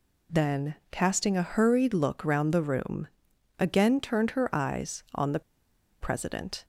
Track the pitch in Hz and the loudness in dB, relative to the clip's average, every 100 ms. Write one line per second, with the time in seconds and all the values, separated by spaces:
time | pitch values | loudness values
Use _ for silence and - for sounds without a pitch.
0 | _ _ _ 160 147 139 143 151 _ - | _ _ _ 0 2 0 -4 -8 _ 0
1 | 185 190 208 185 175 - 226 247 254 190 | 0 2 0 0 0 2 4 4 2 2
2 | 139 - 156 147 151 170 147 131 - - | 0 0 0 2 2 2 0 -2 -2 -6
3 | - _ _ _ _ - 185 190 214 269 | -8 _ _ _ _ -2 2 4 4 2
4 | - 220 226 - 254 151 131 135 131 - | 0 0 0 0 -2 0 -2 -4 -6 -10
5 | _ - 143 151 _ _ _ _ _ _ | _ -4 -2 -2 _ _ _ _ _ _
6 | - 120 - - 190 - | -4 -4 -4 -8 -8 -10